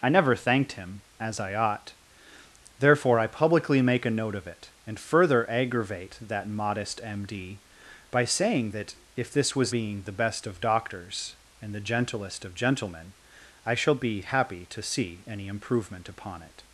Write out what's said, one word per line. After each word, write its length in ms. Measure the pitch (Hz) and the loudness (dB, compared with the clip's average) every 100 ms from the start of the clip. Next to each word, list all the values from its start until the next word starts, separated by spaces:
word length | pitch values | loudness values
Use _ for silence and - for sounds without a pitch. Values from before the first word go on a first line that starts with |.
I 60 | 123 | 6
never 260 | 180 139 | 6 6
thanked 380 | 117 - 131 131 | 4 4 2 2
him 280 | - 92 98 - - | -4 -12 -14 -18 -8
as 200 | 113 107 | -6 -4
I 140 | 98 | -4
ought; 400 | 101 113 104 - - _ - - - - - - - | 0 0 0 -8 -20 _ -20 -20 -20 -20 -20 -20 2
therefore, 400 | 143 147 127 117 | 6 6 6 4
I 80 | 110 | 4
publicly 560 | - 160 165 - 135 | 2 4 4 6 4
make 200 | 123 123 | 6 4
a 140 | 120 110 | 2 -2
note 160 | 110 | -2
of 140 | 101 87 | -6 -10
it, 240 | - - - - | -16 -20 -18 -12
and 120 | 107 | -12
further 480 | - 160 180 123 113 | 2 6 6 4 4
aggravate 720 | 117 127 120 101 95 95 - | 0 0 0 -2 -6 -10 -14
that 300 | 107 104 98 | -6 -6 -4
modest 500 | 107 104 104 101 - | -4 -2 -2 -4 -8
M 240 | 113 101 98 | -8 -8 -8
D 340 | 101 92 104 - - - - - | -10 -10 -14 -18 -20 -20 -20 -2
by 160 | 123 | 0
saying 460 | 120 - 202 170 110 | 0 0 2 2 0
that 240 | 104 101 - - | -6 -10 -14 -12
if 160 | - 120 | -8 -2
this 240 | 147 131 | 0 0
was 200 | 139 123 | 2 2
being 320 | 123 107 101 | 0 -2 -6
the 160 | 98 95 | -8 -2
best 280 | 113 - 110 | -2 -2 -10
of 140 | 90 | -4
doctors 760 | 117 110 - 95 90 - - - - - | 2 2 0 -14 -12 -10 -12 -16 -20 -14
and 120 | 110 | -10
the 60 | 104 | -8
gentlest 640 | 101 117 123 110 98 - | 0 0 0 -4 -8 -10
of 80 | 95 | -12
gentlemen, 600 | 87 123 135 104 82 85 - - - - - | 0 0 0 -4 -10 -16 -20 -20 -20 -20 -10
I 80 | 110 | -4
shall 220 | 123 - | 0 2
be 260 | 143 120 104 | 2 0 -4
happy 460 | - 135 127 90 87 | -2 0 0 -6 -12
to 160 | - | -12
see 420 | - - 95 90 110 | -6 -4 -4 -6 -12
any 200 | 104 98 | -10 -8
improvement 640 | 101 - 120 98 92 87 | -10 0 -2 -2 -12 -14
upon 320 | 87 104 85 | -14 -12 -12
it. 200 | 78 - - | -16 -20 -20